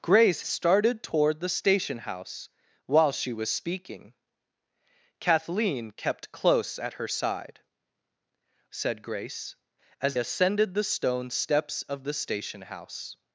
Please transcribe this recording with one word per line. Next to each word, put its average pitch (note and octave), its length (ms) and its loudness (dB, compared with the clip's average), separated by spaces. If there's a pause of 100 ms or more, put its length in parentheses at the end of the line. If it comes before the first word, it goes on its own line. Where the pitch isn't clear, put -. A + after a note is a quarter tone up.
Grace G3+ 420 6
started G#3 560 2
toward D#3 400 2
the F3 80 -4
station F#3 500 0
house G2 500 -8 (360)
while D3 260 4
she B2+ 220 -6
was A2 160 -4
speaking. A#2 640 -8 (1040)
Kathleen E3 720 0
kept - 400 -4
close C#3+ 460 2
at A#2+ 180 -6
her A2+ 120 -6
side," G2 540 -6 (1120)
"Said A2 320 -4
Grace, A2 520 -8 (460)
as C#3 160 0
ascended F#3+ 580 2
the G#3 100 0
stone B2+ 440 -2
steps - 540 -2
of C#3 220 -8
the D3 80 -2
station G#2 500 -4
house. - 540 -12 (180)